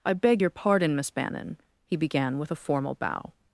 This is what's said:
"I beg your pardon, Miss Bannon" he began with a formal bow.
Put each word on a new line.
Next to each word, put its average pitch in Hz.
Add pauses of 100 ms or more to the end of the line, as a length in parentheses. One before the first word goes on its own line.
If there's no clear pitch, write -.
"I 196
beg 226
your 180
pardon, 180
Miss 139
Bannon" - (280)
he 175
began 139
with 151
a 160
formal 139
bow. - (200)